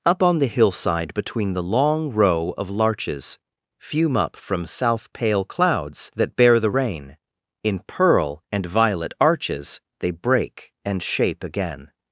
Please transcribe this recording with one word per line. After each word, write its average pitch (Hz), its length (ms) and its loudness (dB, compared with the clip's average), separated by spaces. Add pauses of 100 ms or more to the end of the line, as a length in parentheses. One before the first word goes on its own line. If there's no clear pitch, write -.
Up 180 200 2
on 175 160 4
the 139 80 2
hillside 92 640 0
between 101 400 -4
the 90 80 -2
long 143 500 0
row 90 460 2
of 95 140 -6
larches 101 680 -2 (400)
Fume 147 400 -2
up 87 180 0
from 87 300 -6
south 117 480 -2
pale 104 320 0
clouds 117 720 -2
that 104 200 -2
bear 120 240 6
the 104 120 0
rain; 90 480 -4 (480)
In 98 140 2
pearl 92 680 0
and 98 160 -2
violet 90 540 0
arches 104 600 0 (180)
They 90 120 -2
break 107 600 -4 (140)
and 98 160 -2
shape 98 400 -2
again. 82 480 -6 (220)